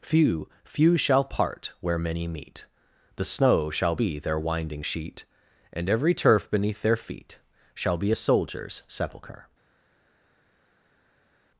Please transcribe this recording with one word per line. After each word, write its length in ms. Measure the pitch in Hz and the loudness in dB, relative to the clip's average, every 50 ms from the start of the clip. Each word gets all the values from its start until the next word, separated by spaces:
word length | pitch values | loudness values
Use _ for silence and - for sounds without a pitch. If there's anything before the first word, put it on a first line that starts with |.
Few, 480 | - - 156 165 156 120 87 78 - _ _ _ _ | -4 2 2 4 4 4 2 0 -4 _ _ _ _
few 340 | - - - 151 170 175 | -10 0 4 4 4 4
shall 260 | 156 - - 131 135 135 | 4 2 4 2 2 2
part 500 | - - - 95 71 - - - - - _ | 0 0 0 0 0 0 -10 -12 -14 -14 _
where 200 | - 87 85 85 | -2 -2 0 0
many 280 | 82 82 82 85 85 | 0 -2 -2 -2 -4
meet! 380 | 82 82 78 - - _ - - _ _ _ _ _ _ _ _ _ _ | -4 -6 -8 -10 -12 _ -20 -20 _ _ _ _ _ _ _ _ _ _
The 100 | - 95 | -4 -2
snow 440 | - - - 135 131 107 82 76 76 | -2 0 2 4 4 4 4 2 -2
shall 260 | 76 - 92 85 | -2 -2 0 0
be 260 | 85 - 117 92 76 76 | 0 0 -2 -2 -2 -4
their 200 | - 78 78 78 | -4 -4 -4 -2
winding 440 | 78 80 80 82 80 76 73 73 | -2 -2 -2 -2 -4 -6 -8 -8
sheet, 440 | 73 - - 82 78 - - - - _ _ _ _ _ _ _ _ _ - | -8 -6 -6 -6 -8 -8 -12 -14 -18 _ _ _ _ _ _ _ _ _ -8
And 160 | 87 87 92 | -6 -2 0
every 240 | 107 117 139 170 180 | 0 0 2 0 0
turf 360 | - - 135 113 101 - _ | 4 4 4 4 4 2 _
beneath 320 | - 101 101 107 101 - - | -2 0 0 -2 -4 -2 0
their 140 | 110 117 | 0 0
feet 420 | - - - 71 50 - - - _ _ _ _ _ _ _ _ | 0 -2 -12 -12 -12 -14 -20 -20 _ _ _ _ _ _ _ _
Shall 220 | - - 101 87 | -6 -2 -2 -2
be 140 | 85 101 101 | 0 0 0
a 60 | 113 | 0
soldier's 680 | - - - 131 107 82 76 - 60 50 - - - - | 0 2 2 2 2 2 -2 -8 -12 -8 -8 -8 -8 -6
sepulchre. 600 | _ - - 92 - - - - - - - - _ _ _ _ _ _ _ _ _ _ _ _ _ _ _ _ _ _ _ _ _ _ _ _ _ _ _ _ _ _ _ _ _ _ _ _ _ _ _ _ _ _ | _ -6 -6 -4 -6 -6 -14 -16 -16 -16 -18 -18 _ _ _ _ _ _ _ _ _ _ _ _ _ _ _ _ _ _ _ _ _ _ _ _ _ _ _ _ _ _ _ _ _ _ _ _ _ _ _ _ _ _